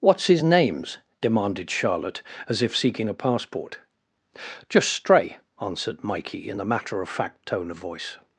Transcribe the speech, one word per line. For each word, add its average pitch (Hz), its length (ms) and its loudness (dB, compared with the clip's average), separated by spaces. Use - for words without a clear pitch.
"What's 190 260 6
his 165 160 6
names?" 156 560 4
demanded 101 480 0
Charlotte 90 520 -2
as 113 140 -2
if 117 140 0
seeking 110 340 0
a 98 40 -4
passport. - 680 -4
"Just - 240 4
Stray," 143 440 4
answered 87 440 -6
Mikey 101 460 -6
in 101 100 -8
the 98 80 -6
matter 107 360 -2
of 87 80 -8
fact - 380 -6
tone 87 240 -4
of 85 80 -10
voice. 82 400 -12